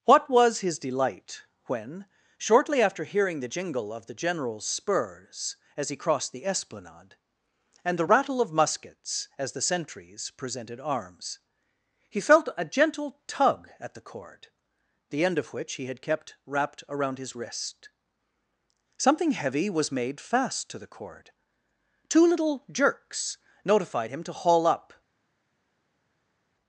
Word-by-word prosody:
What 290 Hz, +4 st, +8 dB
was 240 Hz, -3 st, +6 dB
his 175 Hz, -5 st, -2 dB
delight 130 Hz, -3 st, -3 dB, 0.2 s
when, 170 Hz, -, -6 dB, 0.3 s
shortly 275 Hz, +4 st, +5 dB
after 195 Hz, -5 st, +2 dB
hearing 180 Hz, +1 st, 0 dB
the 125 Hz, -, -5 dB
jingle 150 Hz, -, -5 dB
of 115 Hz, 0 st, -12 dB
the -, -, -12 dB
General's 130 Hz, -, -3 dB
spurs -, -, -3 dB, 0.2 s
as 145 Hz, -1 st, -3 dB
he 145 Hz, -, -5 dB
crossed 155 Hz, -5 st, 0 dB
the 125 Hz, -, -13 dB
esplanade, 100 Hz, -, -6 dB, 0.7 s
and 180 Hz, -1 st, -1 dB
the 165 Hz, -, +2 dB
rattle 255 Hz, -, +4 dB
of 235 Hz, -9 st, +1 dB
muskets 160 Hz, -, 0 dB
as -, -, -4 dB
the -, -, -8 dB
sentries 140 Hz, -, -3 dB
presented 125 Hz, -2 st, -8 dB
arms, 95 Hz, -, -6 dB, 0.7 s
he 205 Hz, -, -3 dB
felt 305 Hz, +7 st, +8 dB
a 175 Hz, -, -1 dB
gentle 295 Hz, -, +1 dB
tug 275 Hz, -, +2 dB
at -, -, -12 dB
the -, -, -16 dB
cord, 485 Hz, +1 st, -16 dB, 0.6 s
the 150 Hz, +5 st, +1 dB
end 180 Hz, -4 st, +2 dB
of -, -, -6 dB
which 160 Hz, -, -7 dB
he 135 Hz, -4 st, -8 dB
had 130 Hz, -1 st, -9 dB
kept 155 Hz, 0 st, -3 dB
wrapped 140 Hz, +1 st, -3 dB
around 140 Hz, -2 st, -3 dB
his 130 Hz, -2 st, -9 dB
wrist! 425 Hz, -, -8 dB, 1.1 s
Something 300 Hz, +4 st, +4 dB
heavy 145 Hz, -, -1 dB
was 155 Hz, -8 st, 0 dB
made 130 Hz, +2 st, -4 dB
fast 245 Hz, +3 st, -1 dB
to -, -, -10 dB
the -, -, -16 dB
cord; -, -, -16 dB, 0.8 s
two 325 Hz, +2 st, +8 dB
little 315 Hz, -6 st, +1 dB
jerks 275 Hz, +2 st, 0 dB, 0.3 s
notified 180 Hz, -, +2 dB
him 170 Hz, -, -9 dB
to -, -, -8 dB
haul 170 Hz, -1 st, +4 dB
up. -, -, +1 dB
165 Hz, 145 wpm, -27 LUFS, -, 1.1 s, What